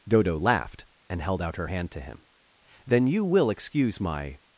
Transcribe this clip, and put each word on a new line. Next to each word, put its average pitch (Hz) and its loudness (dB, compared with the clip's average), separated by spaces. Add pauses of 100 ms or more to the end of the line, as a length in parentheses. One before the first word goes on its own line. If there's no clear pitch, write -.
Dodo 98 4
laughed, 90 -2 (240)
and 87 -4
held 90 -4
out 82 -6
her 85 -6
hand 87 -6
to 78 -10
him. 69 -16 (600)
"Then 123 4
you 202 0
will 175 4
excuse 117 -2
my 73 -4 (180)